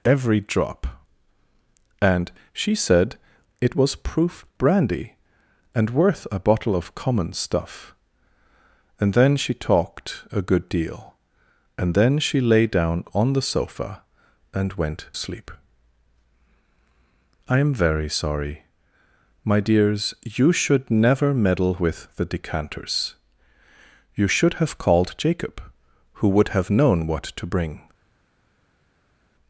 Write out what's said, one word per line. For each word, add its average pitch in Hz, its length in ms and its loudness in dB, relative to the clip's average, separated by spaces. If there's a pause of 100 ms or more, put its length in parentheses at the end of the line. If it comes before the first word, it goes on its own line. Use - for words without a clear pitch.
"Every 123 360 2
drop! - 640 -4 (960)
And 90 300 2 (200)
she - 220 -4
said 92 440 2 (420)
it 123 160 0
was 139 200 0
proof - 520 -4 (100)
brandy, 127 600 0 (580)
and 110 160 2
worth 160 400 2
a 98 80 -4
bottle 107 360 2
of 87 200 -4
common 113 380 -2
stuff! - 600 -6 (1040)
And 101 140 2
then 139 240 4
she - 160 -4
talked - 800 -2
a 104 100 -2
good 90 280 0
deal, - 460 -6 (600)
and 87 160 0
then 120 240 4
she 143 240 0
lay 113 240 4
down 85 380 0 (100)
on 117 200 2
the 135 100 -2
sofa, - 580 -6 (540)
and 95 180 -2
went 78 400 -4
sleep." - 360 -12 (2000)
"I 127 100 2
am 143 160 2
very 78 340 0
sorry. 73 580 -6 (800)
My 104 160 2
dears, 104 640 0
you 123 300 0
should 135 400 -2
never 127 420 2
meddle 92 460 0
with - 380 -4
the 87 80 -2
decanters. - 880 -8 (1000)
You 101 140 0
should - 260 0
have - 240 -4
called 90 380 2
Jacob, - 460 -4 (520)
who - 140 0
would 101 220 4
have 95 200 -2
known 101 360 2
what 80 180 -4
to - 220 -12
bring." 87 420 -6 (1600)